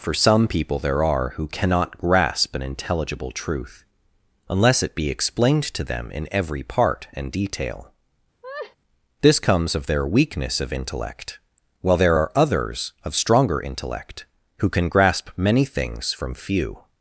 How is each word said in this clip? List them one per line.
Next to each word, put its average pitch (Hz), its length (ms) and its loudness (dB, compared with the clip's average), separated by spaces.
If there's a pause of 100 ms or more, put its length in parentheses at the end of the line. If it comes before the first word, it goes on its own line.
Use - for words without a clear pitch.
For - 140 -4
some 110 320 4
people 76 320 -2
there 71 240 0
are 67 320 0
who 78 100 -4
cannot 90 540 0
grasp 87 560 2
an 67 80 -2
intelligible 67 680 -4
truth, - 560 -8 (640)
unless 107 320 4
it 76 140 -6
be 76 160 -2
explained 131 500 0 (140)
to - 80 -6
them 60 260 -8
in 76 220 -8
every 78 320 -2
part - 500 0
and 69 180 -8
detail; 67 640 -6 (1300)
this 151 180 6
comes 85 380 0
of 76 100 -4
their 71 220 0
weakness 78 540 0
of 65 100 -6
intellect: 64 680 -8 (420)
while 92 160 4
there 85 180 6
are 78 220 2
others 82 580 0 (100)
of - 120 -6
stronger 113 440 4
intellect, - 680 -10 (300)
who 98 120 2
can 87 200 0
grasp 95 460 4
many 113 300 2
things 58 480 -6
from 64 220 -6
few. 71 480 -4 (180)